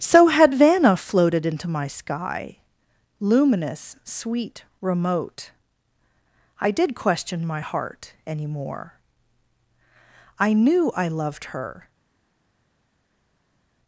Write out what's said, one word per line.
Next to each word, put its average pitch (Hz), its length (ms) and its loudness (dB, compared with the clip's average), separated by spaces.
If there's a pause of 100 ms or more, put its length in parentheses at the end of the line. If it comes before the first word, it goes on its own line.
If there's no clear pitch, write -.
So 339 260 6
had 294 260 6
Vanna 294 420 6
floated 170 500 2
into 160 220 -4
my 151 180 -4
sky, 139 720 -8 (600)
luminous, 202 880 0
sweet, - 580 -8 (160)
remote. 180 720 -2 (1040)
I 208 140 0
did 311 240 0
question 170 500 -2
my 156 140 -6
heart - 560 -8 (100)
any 151 220 -8
more. 147 480 -10 (1400)
I 208 160 2
knew 285 400 4
I 175 140 -2
loved 156 380 -6
her. 131 420 -12 (2000)